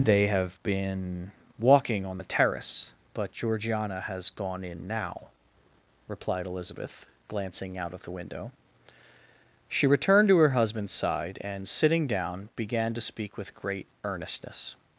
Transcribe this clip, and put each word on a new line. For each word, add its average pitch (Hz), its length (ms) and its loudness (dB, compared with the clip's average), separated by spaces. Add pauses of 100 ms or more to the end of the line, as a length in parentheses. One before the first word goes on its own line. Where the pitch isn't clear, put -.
"They 101 220 8
have 95 380 2
been 95 680 -2 (280)
walking 120 480 4
on 95 100 -6
the 95 80 -8
terrace, - 680 -2 (220)
but 104 200 -4
Georgiana 107 720 -2
has 95 220 -4
gone 95 340 -4
in 90 240 -8
now," 101 400 -6 (800)
replied 92 380 -4
Elizabeth, 92 600 -6 (220)
glancing 95 500 -4
out 87 160 -4
of 90 100 -12
the - 80 -8
window. 90 420 -8 (1120)
She - 200 2
returned 196 420 6
to 190 80 8
her 151 140 6
husband's 113 420 2
side, 85 480 -2
and, 98 260 -6
sitting 156 400 2
down, 92 480 -2
began 113 380 0
to 113 80 -4
speak - 340 -4
with - 220 -10
great 98 300 -6 (180)
earnestness. - 680 -6 (240)